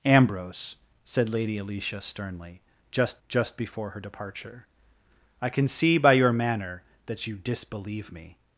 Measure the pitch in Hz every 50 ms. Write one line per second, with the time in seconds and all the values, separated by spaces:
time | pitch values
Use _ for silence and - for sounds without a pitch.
0 | _ 139 139 135 127 107 101 92 90 90 - - - - - _ _ _ _ _
1 | _ - - 131 120 110 113 113 113 110 107 104 98 101 104 101 98 - - 98
2 | - - - - 101 95 92 85 85 87 87 92 _ _ _ _ _ _ - 127
3 | 123 113 - _ _ _ - 123 113 - - - 117 - - 113 107 101 - 107
4 | 98 101 - - 104 98 - - - 113 117 123 - _ _ _ _ _ _ _
5 | _ _ _ _ _ _ _ _ 123 127 - 139 139 131 - - 160 165 165 160
6 | 143 143 131 131 127 123 117 117 117 120 117 107 98 90 90 90 _ _ _ _
7 | _ - 113 - - 117 107 98 90 123 123 - - _ 113 104 95 104 107 107
8 | 98 - 90 80 80 82 82 _ _ _ _